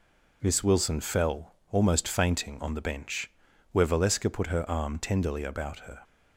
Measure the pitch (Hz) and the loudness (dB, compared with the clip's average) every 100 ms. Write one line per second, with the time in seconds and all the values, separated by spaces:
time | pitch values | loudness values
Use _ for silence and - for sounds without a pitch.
0 | _ _ _ _ 98 - 98 95 - 76 | _ _ _ _ 0 2 4 4 4 -2
1 | - 95 82 71 78 _ _ 101 101 82 | 0 0 0 -2 -10 _ _ 2 4 4
2 | - - 87 85 - 71 78 78 78 71 | 0 0 2 2 -4 -8 -6 -4 -6 -8
3 | - - - _ _ _ _ 95 82 82 | -8 -10 -10 _ _ _ _ 2 4 4
4 | 98 - 101 - 78 85 82 82 73 76 | 2 2 -2 -2 -2 -2 -2 -2 -2 -6
5 | - 98 85 73 69 73 73 - - - | -2 0 0 -2 -6 -6 -8 -10 -16 -18
6 | - _ _ | -20 _ _